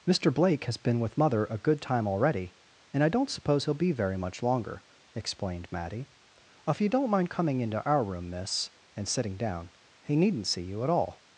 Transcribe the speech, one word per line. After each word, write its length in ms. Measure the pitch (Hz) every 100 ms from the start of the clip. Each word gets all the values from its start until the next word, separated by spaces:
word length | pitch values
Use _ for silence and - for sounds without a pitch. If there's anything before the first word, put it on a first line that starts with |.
Mister 260 | - 185 165
Blake 320 | 135 185 147
has 140 | - 113
been 220 | - 127
with 180 | 113 -
mother 280 | 151 110
a 140 | 107 110
good 200 | - 151
time 280 | - 123 104
already, 480 | 98 139 113 92 - - _ -
and 120 | 139
I 60 | 151
don't 200 | 240 269
suppose 360 | - - 143
he'll 100 | 151
be 160 | 147 180
very 260 | 131 98 95
much 240 | 92 -
longer,' 400 | 120 127 98 - - - _
explained 540 | 117 - - 98 87 87
Mattie;' 400 | 87 85 104 139 - _ - - - -
if 120 | -
you 80 | 208
don't 220 | 247 269
mind 200 | 202 175
coming 300 | - 165 131
into 240 | 113 107
our 220 | - 147
room, 240 | 104 90 87
Miss, 420 | 90 92 - - - _
and 140 | - 101
sitting 260 | - 110
down, 360 | 95 113 87 85 - - -
he 120 | -
needn't 320 | 147 202 147 95
see 160 | -
you 220 | 87 104
at 40 | 131
all.' 300 | 165 95 - _